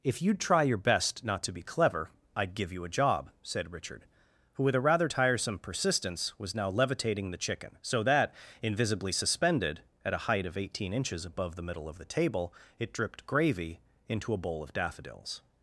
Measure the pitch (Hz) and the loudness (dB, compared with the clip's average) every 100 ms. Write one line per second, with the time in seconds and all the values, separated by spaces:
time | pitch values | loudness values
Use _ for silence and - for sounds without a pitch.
0 | 139 - 185 202 - 170 147 110 120 101 | 0 2 2 2 4 4 6 4 4 4
1 | - - 113 95 - 90 - - 160 85 | 2 -2 -2 -2 -2 -8 -8 2 4 4
2 | 80 _ _ 107 95 98 90 90 87 107 | -6 _ _ -4 -2 -2 -4 -4 -4 2
3 | 139 82 67 _ - 107 85 85 - 57 | 2 2 -2 _ -6 -4 -4 -8 -10 -12
4 | - _ _ _ _ - 135 127 143 170 | -16 _ _ _ _ 0 2 4 4 4
5 | 165 - 127 120 - 98 - 90 190 175 | 2 4 4 4 -2 -4 -6 -2 0 0
6 | 95 85 - - 95 107 98 98 131 131 | -2 -4 -8 -6 -6 -2 0 2 2 2
7 | 117 104 98 87 - 95 - - - 123 | -2 -2 -4 -4 -4 -6 -8 -14 -2 2
8 | 107 143 110 - - - 110 104 113 104 | 4 4 2 -2 -20 -4 -2 2 2 2
9 | 95 90 87 - 175 156 80 78 - _ | 0 -2 -2 2 2 2 0 -4 -12 _
10 | 101 92 - 104 90 90 98 - 95 113 | -4 -2 0 0 0 -4 -6 -4 -2 -2
11 | 131 87 85 90 90 85 87 85 78 73 | -2 -4 -6 -4 -4 -4 -8 -6 -8 -12
12 | - - 170 104 87 - - _ 113 - | -6 0 0 0 -4 -8 -20 _ -6 -2
13 | 107 - - 139 160 92 82 85 _ _ | -4 -4 -2 2 2 2 -4 -8 _ _
14 | - 110 110 104 87 80 76 101 85 - | -6 -4 -2 -4 -2 -6 -6 -2 -2 -4
15 | 67 50 50 - _ _ | -14 -14 -12 -12 _ _